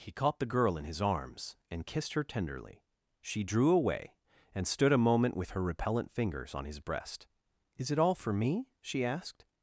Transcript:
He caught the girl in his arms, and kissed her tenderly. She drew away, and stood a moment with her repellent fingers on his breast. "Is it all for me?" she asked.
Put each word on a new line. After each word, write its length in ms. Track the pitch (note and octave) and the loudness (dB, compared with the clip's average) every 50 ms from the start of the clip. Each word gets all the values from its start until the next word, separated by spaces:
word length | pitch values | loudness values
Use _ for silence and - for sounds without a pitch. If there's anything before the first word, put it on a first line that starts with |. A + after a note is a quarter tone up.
He 100 | - - | -14 -14
caught 280 | - - C#3 D3 - _ | -6 0 0 0 2 _
the 180 | C#3 A#2 A#2+ | -4 0 2
girl 200 | B2 A#2+ G#2 F2 | 4 4 4 2
in 80 | D#2 D2 | 0 -4
his 140 | D#2+ D#2+ D#2 | -6 -4 0
arms, 580 | G2+ G2+ F#2+ D2 C2 C2 - - - - - _ _ _ | 2 2 2 0 -2 -8 -12 -12 -14 -14 -14 _ _ _
and 160 | F2 E2 D#2+ | -6 -6 -6
kissed 280 | - - D#3 - - - | -4 -4 -4 -4 -2 -4
her 100 | D3+ D3 | -4 -4
tenderly. 580 | - - A#2+ F2+ D2 C#2 B1+ G#1+ - - - _ _ _ _ _ _ _ _ | -2 -4 -4 -4 -4 -4 -8 -10 -14 -18 -20 _ _ _ _ _ _ _ _
She 220 | - - - G#2+ G#2 | -12 -6 -4 -4 -4
drew 260 | F#2 G#2 A2+ C3 D#3 | 0 2 4 4 6
away, 460 | F3+ F3+ C#3 G2+ C#2+ G1+ G1+ - _ _ _ _ _ _ _ _ _ | 6 4 4 2 0 -2 -6 -12 _ _ _ _ _ _ _ _ _
and 120 | G2 F#2 | -4 -2
stood 240 | - - - C#3 C#3 | -2 2 4 4 6
a 160 | C#3 B2+ A#2 | 6 6 6
moment 300 | A#2 A#2 A#2 A#2+ B2 - | 6 6 4 4 2 0
with 140 | F#2 F2+ - | -2 -6 -4
her 100 | - F#2+ | -2 -2
repellent 480 | F#2 F2 E2 - - G#2 A2 A#2+ - - | -2 -2 -2 -2 -2 0 0 -2 -2 -4
fingers 460 | - - A#2 G2 D2 C2+ B1 - - | -4 -2 -2 -2 -2 -4 -8 -6 -6
on 100 | C#2 C#2 | -6 -6
his 140 | C#2+ D2 C#2+ | -6 -10 -10
breast. 480 | - - D#2 - - - - - - _ _ _ _ _ _ _ _ _ _ | -6 -4 -4 -4 -4 -8 -12 -12 -14 _ _ _ _ _ _ _ _ _ _
"Is 140 | - C3 D3 | -8 -4 -2
it 80 | D3 D3 | 2 2
all 160 | D#3+ F3+ F#3 | 2 2 2
for 180 | - - A2+ G2+ | 0 -2 0 0
me?" 380 | G2+ A2 B2+ E3 A3+ C4+ _ _ _ | 2 2 2 0 -2 -4 _ _ _
she 220 | - - - C3+ B2 | -12 -6 -2 -2 0
asked. 400 | A#2+ C3 F3 - - - _ - _ _ _ | 0 -2 -4 -6 -12 -16 _ -20 _ _ _